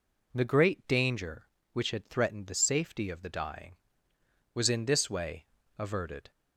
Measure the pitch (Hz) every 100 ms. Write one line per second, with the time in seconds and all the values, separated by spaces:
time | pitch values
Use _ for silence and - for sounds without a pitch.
0 | _ _ _ 123 123 139 180 - - 127
1 | 127 117 87 78 _ _ _ - - 110
2 | - - 120 104 95 - - 139 165 -
3 | 101 85 90 82 76 80 85 90 _ _
4 | _ _ _ _ _ 120 113 117 113 143
5 | - 95 82 85 _ _ _ - 104 101
6 | 82 71 - _ _